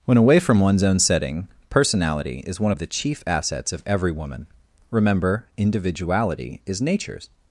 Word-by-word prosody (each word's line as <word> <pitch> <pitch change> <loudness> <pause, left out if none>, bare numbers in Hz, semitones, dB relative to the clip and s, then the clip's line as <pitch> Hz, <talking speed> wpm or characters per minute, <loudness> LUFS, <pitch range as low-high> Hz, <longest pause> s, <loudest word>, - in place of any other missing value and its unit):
When 125 -1 +5
away 135 +9 +8
from 125 - +3
one's 100 0 +3
own 95 -1 +3
setting, 85 -1 +2 0.2
personality 80 - 0
is 95 -2 -7
one 105 -1 +1
of 100 - -1
the 85 - -7
chief 145 +8 -4
assets 80 -4 -2
of - - -10
every 95 -4 -1
woman. 70 -6 -11 0.4
Remember, 105 -1 +1
individuality 95 - -2
is 95 +4 -5
nature's 195 +9 -4
95 Hz, 160 wpm, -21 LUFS, 85-110 Hz, 0.4 s, away